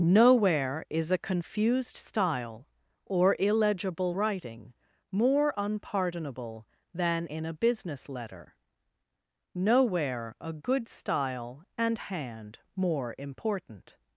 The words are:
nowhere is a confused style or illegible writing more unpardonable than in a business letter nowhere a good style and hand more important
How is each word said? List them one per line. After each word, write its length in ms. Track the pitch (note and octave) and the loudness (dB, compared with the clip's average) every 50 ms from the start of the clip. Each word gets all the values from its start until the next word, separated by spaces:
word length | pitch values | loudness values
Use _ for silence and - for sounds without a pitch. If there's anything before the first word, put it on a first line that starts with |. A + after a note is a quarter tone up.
| D#3+ | 6
nowhere 800 | E3 F#3 G#3 A#3 B3 B3+ A#3 G#3 F#3 E3 C#3+ C3+ C3 C3+ D#3 - _ | 6 6 8 8 8 8 6 6 4 4 2 0 0 -2 -4 -6 _
is 220 | - E3 D#3+ D#3 | -2 -2 0 0
a 80 | F#3 F3+ | 0 -2
confused 760 | - - F#3+ F3+ E3+ - - G#3 G#3+ A3+ B3 C4 B3 - - | 0 -2 -2 -2 -2 -2 -2 0 2 2 2 2 -2 -4 -8
style 720 | - - - - A3+ G3 E3+ D3 B2+ A#2+ A#2 A2 A2+ C3 _ _ _ _ _ _ _ _ | -10 -10 -4 0 0 2 2 0 -2 -4 -6 -10 -14 -18 _ _ _ _ _ _ _ _
or 300 | - G3 F3 F3+ F#3+ G3 | -2 2 4 6 4 4
illegible 800 | - F#3 G3+ G#3+ A3 G#3+ G#3 G#3 F3 - F#3+ E3 - F#3 F3+ | 4 2 2 4 4 2 2 2 0 -4 -6 -2 -2 -2 -2
writing 600 | F3 F#3+ G#3 A3 G3+ F#3 - A#2 A2+ A#2 G#2+ A#2+ - _ _ _ _ _ _ _ | 0 0 -2 -2 -2 -4 -6 -10 -12 -12 -16 -18 -20 _ _ _ _ _ _ _
more 420 | - G3 A3+ C4 C#4 C#4+ D4 D4+ - | 0 2 4 4 4 4 2 2 0
unpardonable 1120 | G3+ G3+ G#3 G#3+ G3+ - - - G3 F#3 F3+ E3+ E3+ D#3+ C#3+ A#2+ C3 A#2+ A2+ A2+ A2+ A2 _ _ _ _ _ - | 0 -2 -2 -2 -4 -6 -2 -2 0 0 0 -2 -4 -6 -6 -6 -6 -8 -8 -8 -12 -14 _ _ _ _ _ -6
than 320 | E3 F3 E3+ E3+ E3 E3+ | -2 0 0 0 0 -2
in 220 | - D#3 D#3+ D#3 | -4 -4 -4 -4
a 40 | D#3+ D#3+ | -6 -2
business 540 | - A#3 A#3 A#3+ - - F3+ D3 - - | 2 2 2 2 0 -4 -6 -6 -6 -8
letter 460 | - C3+ B2 A#2 A2 F#2+ - D2 - _ _ _ _ _ _ _ _ _ _ _ _ _ _ _ _ _ _ _ _ _ | -8 -8 -8 -8 -8 -10 -14 -16 -18 _ _ _ _ _ _ _ _ _ _ _ _ _ _ _ _ _ _ _ _ _
nowhere 800 | F3+ F#3 G#3 A#3 C4 C4 A3 F#3 F3 D3+ C3+ B2+ A#2+ A#2 A2+ A2 _ | 0 2 4 4 4 4 4 2 0 0 0 -2 -4 -6 -8 -10 _
a 140 | - D#3+ D#3+ | -10 -8 -8
good 340 | D3+ - - C4 C4+ A#3 | -6 -2 -2 -2 -2 -2
style 800 | - - - - - F3 D3 C#3 C3 B2+ B2 A#2+ A#2+ B2+ C#3+ F3 _ _ - | -6 -10 -6 -2 -2 0 0 0 0 -2 -4 -6 -8 -10 -14 -18 _ _ -2
and 180 | A3+ A3+ A3+ | -2 -2 -2
hand 600 | A3 - - G3 E3 C#3 A#2+ A2+ A2+ G#2+ G#2 G#2+ _ _ _ _ | -4 -4 -6 -6 -6 -4 -6 -8 -10 -12 -14 -16 _ _ _ _
more 400 | F#3+ F#3 F3+ D#3+ C#3+ B2 A#2 - | -2 0 0 0 0 -2 -4 -6
important 800 | - C#3+ C#3+ C3 - - A3 G#3 F#3 _ - A2 F#2 _ - - _ _ _ _ | -8 -10 -10 -10 -6 -4 -4 -4 -4 _ -10 -16 -16 _ -20 -20 _ _ _ _